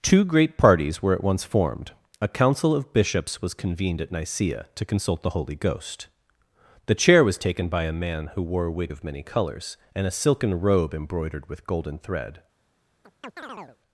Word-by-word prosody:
Two 195 +2 +6
great 160 -2 +3
parties 80 -1 +5
were 95 -1 +3
at 95 - -2
once 95 -2 0
formed. - - -1 0.3
A - - 0
council 140 +5 +3
of 140 -2 -4
bishops 110 -3 0
was - - -5
convened 90 -2 -4
at 80 - -8
Nicaea 80 -3 -4
to - - -6
consult 100 -3 -2
the - - -2
Holy 75 - -5
Ghost. 75 - -5 0.8
The - - +3
chair 175 -2 +9
was 95 -10 +1
taken 90 -1 -3
by 85 -1 -1
a 80 -1 -3
man 80 -1 -6
who 95 - -4
wore 90 0 -2
a 85 - -3
wig 85 -2 -6
of 75 0 -12
many 70 -3 -10
colours - - -4 0.2
and 95 0 -1
a 95 - -3
silken 120 - +1
robe 95 -6 +2
embroidered 80 -1 -7
with - - -13
golden 75 -3 -5
thread. - - -8
90 Hz, 180 wpm, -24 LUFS, 80-100 Hz, 0.8 s, chair